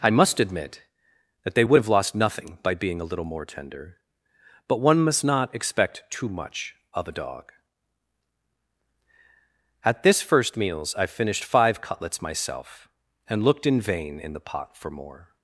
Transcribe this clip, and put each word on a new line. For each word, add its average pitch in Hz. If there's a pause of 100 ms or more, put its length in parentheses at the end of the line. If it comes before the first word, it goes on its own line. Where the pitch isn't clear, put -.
I 110
must 139
admit 92 (600)
that -
they 117
would 131
have 107
lost 101
nothing 107
by 92
being 87
a 82
little 85
more 80
tender, 71 (720)
but 120
one 156
must 156
not 139
expect -
too -
much - (180)
of 85
a 78
dog. 65 (2250)
At 117
this 196
first -
meals 85
I 98
finished 107
five 113
cutlets -
myself, - (380)
and 107
looked 139
in 135
vain 80
in 78
the 76
pot -
for 78
more. 71 (140)